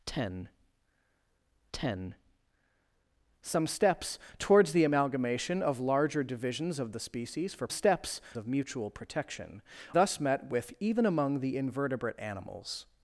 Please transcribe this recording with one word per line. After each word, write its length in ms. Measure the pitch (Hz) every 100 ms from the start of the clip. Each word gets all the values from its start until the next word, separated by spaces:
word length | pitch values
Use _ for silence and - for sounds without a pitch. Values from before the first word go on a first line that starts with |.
Ten 440 | - - 107 92 92 _ _ _ _ _ _ _ _ _ _ _ _
ten, 440 | - 139 95 92 - _ _ _ _ _ _ _ _ _ _ _ _
Some 260 | - 175 160
steps 500 | - 202 170 - - - -
towards 320 | - 202 170
the 120 | 170
amalgamation 800 | 156 143 139 131 123 123 - 185
of 180 | 151 123
larger 440 | 131 135 147 147
divisions 560 | 127 123 127 120 165 147
of 140 | 117
the 60 | 113
species 540 | - 123 117 - 190
for 140 | - 123
steps 500 | - 208 175 - - - 120
of 100 | 107
mutual 420 | 135 131 135 104
protection 720 | - 113 160 - - 80 104 - - -
thus 300 | 170 190 -
met 300 | 143 139 135
with 240 | 120 - -
even 260 | 208 226 226
among 340 | 160 139 139
the 160 | 131 131
invertebrate 640 | 135 123 139 127 117 -
animals. 680 | 107 98 95 95 - - - _